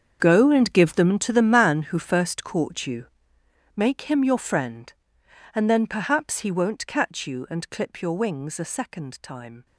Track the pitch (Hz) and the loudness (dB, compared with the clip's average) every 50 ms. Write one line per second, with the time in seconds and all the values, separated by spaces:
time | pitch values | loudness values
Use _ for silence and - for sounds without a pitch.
0 | _ _ _ _ - 170 170 196 254 294 294 269 240 196 - 196 175 156 - - | _ _ _ _ 4 6 6 6 6 6 4 4 2 4 4 4 4 4 4 2
1 | 175 180 196 196 - - 220 240 226 220 233 240 226 170 147 156 151 - - 165 | 2 2 2 0 -2 0 2 2 4 6 6 6 6 4 2 0 -2 -4 -4 -6
2 | - - 185 175 180 175 - - - - - 170 143 - - - - 143 123 117 | -2 0 0 0 0 0 -4 -10 -10 -4 -2 -2 -2 -2 -4 -8 -8 -6 -8 -8
3 | 120 _ _ _ _ _ _ _ _ _ _ _ _ _ _ 208 202 247 277 - | -10 _ _ _ _ _ _ _ _ _ _ _ _ _ _ -2 0 0 0 -2
4 | - - 302 285 262 262 262 233 - - 202 156 131 120 113 113 117 - _ _ | -4 -2 0 2 2 2 2 0 0 -2 -2 -2 -2 -4 -8 -14 -18 -20 _ _
5 | _ _ _ _ _ _ - - - - _ 220 214 214 226 226 226 - - 214 | _ _ _ _ _ _ -20 -20 -20 -8 _ 0 2 2 2 2 2 -2 -4 -6
6 | 180 - 285 311 302 - - - - 208 175 180 175 202 226 - - - - 294 | -2 0 -2 -2 -2 -4 -8 -6 -4 -4 -2 0 -2 -2 -2 -6 -12 -6 -2 -2
7 | - _ - - - - 131 127 - _ 160 170 - _ - - 214 - - - | -2 _ -4 -10 -8 -8 -8 -8 -8 _ -6 -8 -8 _ -6 -8 -8 -8 -6 -8
8 | - 170 165 180 233 214 160 135 135 151 - - 165 - - - 254 _ - 185 | -6 -4 -2 -2 -2 -4 -4 -6 -8 -8 -8 -8 -8 -6 -6 -8 -8 _ -10 -12
9 | 147 131 123 - - - 139 123 120 117 117 120 120 _ _ | -12 -12 -12 -16 -16 -16 -14 -14 -14 -16 -18 -20 _ _ _